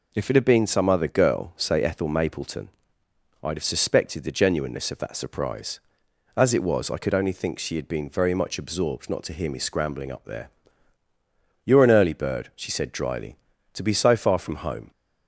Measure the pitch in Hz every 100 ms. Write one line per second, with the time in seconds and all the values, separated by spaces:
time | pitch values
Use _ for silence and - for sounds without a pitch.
0 | _ - - 135 127 117 107 104 95 92
1 | 80 - 80 50 - - - 80 73 -
2 | 78 78 78 - 71 - 50 _ _ _
3 | _ _ _ _ 76 76 - 82 - 127
4 | - 82 69 69 95 85 65 60 - -
5 | - - 65 - 67 53 - - _ _
6 | _ _ _ - 127 120 90 69 60 -
7 | 101 95 98 92 90 - - 82 71 80
8 | 73 - 90 90 - - 69 85 80 65
9 | - - - 78 82 64 - 82 76 67
10 | 67 64 - 55 60 _ _ _ _ _
11 | _ _ _ _ _ _ - 135 123 110
12 | 90 71 69 62 58 - - - 69 -
13 | 65 62 53 - _ _ _ - 104 101
14 | 120 117 110 92 - 76 78 57 53 _
15 | _ _